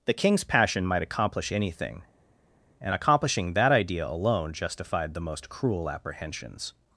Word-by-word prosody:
The - - +3
king's 200 0 +3
passion 100 -4 +4
might 90 -2 +1
accomplish - - -2
anything; 100 -5 -4 0.8
and - - -2
accomplishing 145 - +3
that 135 +9 +5
idea 90 -9 +2
alone 85 -4 -1
justified 80 0 -4
the 85 - -8
most 80 -3 -8
cruel 85 -2 -2
apprehensions. - - -9
90 Hz, 140 wpm, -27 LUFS, 85-120 Hz, 0.8 s, that